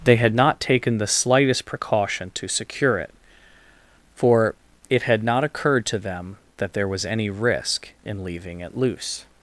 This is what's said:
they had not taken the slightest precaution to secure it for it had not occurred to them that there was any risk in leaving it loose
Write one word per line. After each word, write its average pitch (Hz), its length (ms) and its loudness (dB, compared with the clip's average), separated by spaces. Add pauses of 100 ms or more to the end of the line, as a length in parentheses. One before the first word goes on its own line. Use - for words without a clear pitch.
they 123 120 8
had 113 180 4
not 127 260 4
taken 123 380 0
the 104 100 -2
slightest 131 580 2
precaution - 720 -4
to - 120 -8
secure 120 500 -2
it 82 140 -8 (1040)
for 117 400 4 (340)
it 123 140 2
had 113 200 2
not 120 200 0
occurred 143 440 0
to 107 120 -2
them 92 380 -10 (200)
that - 160 -4
there 101 140 0
was 95 180 -4
any 107 240 -2
risk 101 580 -2 (180)
in 101 180 -8
leaving 87 360 -10
it 87 160 -14
loose 120 500 -4 (180)